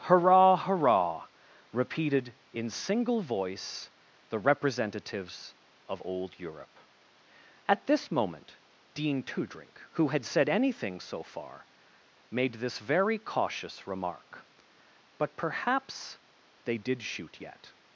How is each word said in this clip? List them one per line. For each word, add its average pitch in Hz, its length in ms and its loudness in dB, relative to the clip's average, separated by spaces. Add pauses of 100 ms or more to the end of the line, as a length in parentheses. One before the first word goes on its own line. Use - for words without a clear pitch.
"Hurrah, 185 520 8
hurrah," 120 680 2 (440)
repeated 127 640 0 (180)
in 117 180 -4
single 233 520 0
voice 98 720 -6 (380)
the 110 100 -2
representatives 110 1120 -2 (340)
of 95 160 -6
old 92 360 -6
Europe. 78 400 -12 (880)
At 202 180 2
this - 240 2
moment 95 480 -2 (380)
Dean 143 280 -2
Toodrink, - 560 -8 (120)
who 160 160 2
had 135 180 -2
said 139 240 2
anything 165 500 0
so - 220 -8
far, 69 460 -14 (640)
made 123 240 0
this 120 240 -6
very 190 400 0
cautious - 680 -4
remark: 92 640 -8 (680)
But - 200 -4
perhaps - 800 -4 (460)
they 117 140 -2
did 120 260 -2
shoot - 360 -10
yet. - 340 -16 (220)